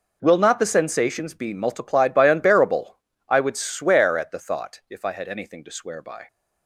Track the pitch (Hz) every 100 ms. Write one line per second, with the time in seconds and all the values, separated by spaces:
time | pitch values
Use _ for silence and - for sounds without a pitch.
0 | _ _ 147 180 208 233 214 190 160 -
1 | 123 - 160 - 117 95 113 - - 139
2 | 131 131 139 160 185 202 117 80 - _
3 | _ _ _ 135 135 117 - - 156 170
4 | 98 82 80 95 - 80 53 - _ 101
5 | 98 92 90 104 92 85 76 - 90 82
6 | - 110 - _ _ _